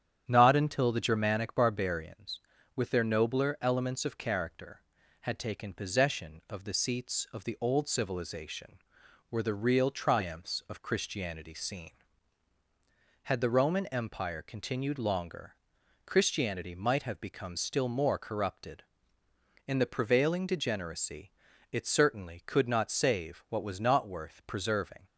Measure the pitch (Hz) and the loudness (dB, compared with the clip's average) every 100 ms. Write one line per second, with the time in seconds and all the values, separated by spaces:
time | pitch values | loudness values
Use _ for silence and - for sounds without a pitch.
0 | _ _ - 120 123 143 151 - 123 117 | _ _ 2 8 8 8 2 0 0 0
1 | 113 113 107 110 113 - 117 104 95 85 | 0 2 2 0 -2 2 2 2 -2 -2
2 | 82 - - - _ _ _ - 120 127 | -6 -16 -16 -16 _ _ _ -4 0 2
3 | 113 110 120 127 139 147 127 127 127 127 | 4 4 4 2 0 0 0 2 0 -2
4 | - - 123 98 82 - - - _ _ | -6 -4 -2 -2 -2 -8 -18 -18 _ _
5 | _ _ - 117 117 101 104 - 98 104 | _ _ -6 -4 -4 -4 -8 -8 -2 2
6 | 139 - 85 80 - 101 101 - - 123 | 2 0 -10 -16 -12 -10 -6 -4 -2 -4
7 | - - - 110 123 - 120 139 147 - | -4 -6 -6 -6 -6 -2 0 0 0 -2
8 | 98 90 82 82 78 - - - _ _ | -2 -4 -6 -8 -10 -12 -12 -20 _ _
9 | - _ _ 117 110 101 117 127 131 - | -20 _ _ -2 0 2 4 6 4 2
10 | - 120 92 82 - - - - - 110 | 2 2 2 -8 -8 -8 -8 -12 -4 -4
11 | - 101 87 80 80 80 - 95 80 _ | -2 -6 -6 -8 -12 -10 -10 -10 -14 _
12 | _ _ _ _ _ _ _ _ _ _ | _ _ _ _ _ _ _ _ _ _
13 | _ _ - 127 120 123 143 185 196 127 | _ _ -4 0 4 4 4 0 -2 -4
14 | 113 - 90 80 - 107 - 127 139 143 | -4 -6 -6 -6 -10 -10 -6 -4 -2 -2
15 | 110 92 85 82 - _ _ _ _ _ | 0 0 -2 -10 -14 _ _ _ _ _
16 | - 185 202 - 113 92 87 87 107 143 | 2 2 2 0 -2 -2 -8 -2 0 0
17 | 127 101 98 - 92 87 - 143 127 120 | -2 -6 -8 -8 -8 -6 -2 -2 0 2
18 | 143 98 - 104 95 _ - - _ _ | 2 0 -2 -2 -2 _ -14 -14 _ _
19 | _ _ _ _ _ _ - 135 123 - | _ _ _ _ _ _ -4 0 2 0
20 | 110 123 147 175 185 180 131 104 85 80 | 4 6 4 0 -2 -2 -2 -2 -4 -6
21 | - 76 - _ _ _ _ 120 - - | -8 -8 -14 _ _ _ _ -6 0 4
22 | 147 107 90 85 - 143 120 117 107 - | 4 2 -12 -12 0 2 4 2 2 2
23 | 143 101 80 - _ 110 101 92 117 135 | 2 2 -2 -12 _ -4 -2 0 4 4
24 | 110 90 80 - - 107 98 107 92 - | 2 -8 -8 -14 -8 -4 0 0 -2 -10
25 | - | -20